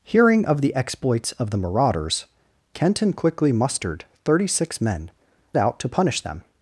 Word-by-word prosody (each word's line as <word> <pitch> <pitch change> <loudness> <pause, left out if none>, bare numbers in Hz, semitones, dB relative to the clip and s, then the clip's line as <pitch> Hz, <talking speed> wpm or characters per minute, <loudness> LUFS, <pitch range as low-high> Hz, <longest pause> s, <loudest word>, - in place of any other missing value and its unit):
Hearing 225 -1 +5
of 150 -2 +1
the 140 -1 +1
exploits 130 -2 -1
of 120 -5 -5
the 105 - -2
marauders, 90 - 0 0.5
Kenton 195 +3 +1
quickly 160 -3 +1
mustered 115 - -2 0.2
thirty 160 +6 +3
six 175 -8 -1
men 95 -7 -3 0.5
out - - +1
to - - -4
punish - - +1
them. - - -11
135 Hz, 155 wpm, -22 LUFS, 110-170 Hz, 0.5 s, Hearing